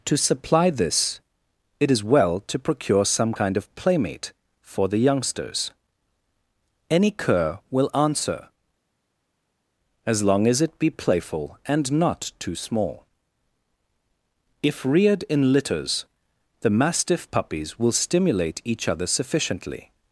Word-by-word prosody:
To 150 - +2
supply 160 +6 +3
this 140 - +1 0.6
it 145 - +2
is 125 -6 +3
well 105 -7 +4
to - - -5
procure 125 -9 +1
some 115 +2 +2
kind 105 -3 -2
of 105 +1 -4
playmate 185 -2 -1 0.3
for 95 -1 -2
the 105 - -1
youngsters; 135 0 0 1.2
any 195 +6 +4
cur 85 - 0
will 130 +1 +1
answer, 150 +1 0 1.6
as 110 -2 +1
long 100 +2 +3
as 125 +3 +4
it 160 0 -1
be 160 -1 +3
playful 80 - -3
and 145 -1 0
not 160 +2 0
too - - -7
small. - - -4 1.6
If 145 -1 -1
reared 190 +8 +4
in 140 -3 +3
litters, 140 -1 0 0.6
the - - +2
Mastiff 165 - +1
puppies 80 +4 -5
will 120 0 +2
stimulate 155 - +1
each 115 -1 -4
other 90 - -2
sufficiently. - - -2
130 Hz, 120 wpm, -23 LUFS, 105-155 Hz, 1.6 s, well